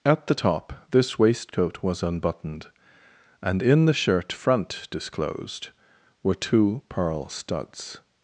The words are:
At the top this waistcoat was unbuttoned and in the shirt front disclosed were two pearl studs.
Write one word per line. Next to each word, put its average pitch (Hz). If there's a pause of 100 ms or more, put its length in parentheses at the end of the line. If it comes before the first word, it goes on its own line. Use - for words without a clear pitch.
At 147
the 151
top -
this 127
waistcoat 110
was 90
unbuttoned 85 (760)
and 95
in 151
the 156
shirt -
front -
disclosed - (540)
were 95
two 110
pearl 80
studs. - (240)